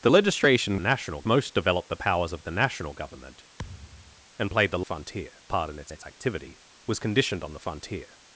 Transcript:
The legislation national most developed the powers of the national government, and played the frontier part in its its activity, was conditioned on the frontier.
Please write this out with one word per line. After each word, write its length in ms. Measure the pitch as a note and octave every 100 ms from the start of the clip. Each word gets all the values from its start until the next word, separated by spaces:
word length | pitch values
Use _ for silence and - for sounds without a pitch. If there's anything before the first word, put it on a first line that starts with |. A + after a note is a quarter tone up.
The 100 | B2
legislation 680 | F3 G3+ - - B2 - G2
national 420 | F#2+ C3+ - D2
most 300 | G#2 B2+ -
developed 320 | - F2+ F2+ -
the 80 |
powers 380 | - G#2 F2 E2+
of 100 | E2
the 80 | -
national 420 | F2+ C3 - D#2
government, 520 | C#2+ D2 C#2 B1+ - - - - - - - - - - -
and 100 | G2+
played 220 | G#2+ G2
the 140 | F2+
frontier 580 | F2+ E2 - G2+ D#2+ - -
part 200 | F#2 D#2
in 100 | D2
its 140 | D2+
its 120 | D#2
activity, 540 | D#2 - B2+ F2 C2+ D2+ _ - -
was 120 | A2
conditioned 460 | A2 G#2 C3 F#2
on 80 | D#2
the 80 | D2+
frontier. 580 | - D#2 - - - - -